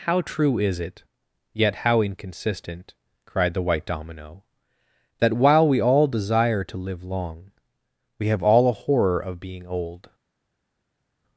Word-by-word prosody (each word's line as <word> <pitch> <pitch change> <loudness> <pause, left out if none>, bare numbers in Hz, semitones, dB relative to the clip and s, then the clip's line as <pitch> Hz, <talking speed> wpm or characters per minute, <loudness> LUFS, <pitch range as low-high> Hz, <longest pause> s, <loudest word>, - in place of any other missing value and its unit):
"How 175 +2 +1
true 150 -5 0
is 100 -4 -1
it, 85 +1 -9 0.5
yet 105 -1 0
how 120 -1 +4
inconsistent," 95 -3 -7 0.3
cried 90 -2 -1
the 95 - -2
white 85 -3 -1
domino, 80 +1 -10 0.8
"that 115 -1 +3
while 145 +6 +6
we 135 -3 +3
all 140 +5 +4
desire 115 -2 0
to - - -12
live 95 -1 -8
long, 90 0 -8 0.7
we 105 - -5
have 110 -2 0
all 115 +4 +6
a 125 - +3
horror 100 -6 +1
of 90 -2 -9
being 90 -1 -13
old! 90 0 -8
95 Hz, 140 wpm, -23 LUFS, 90-115 Hz, 0.8 s, while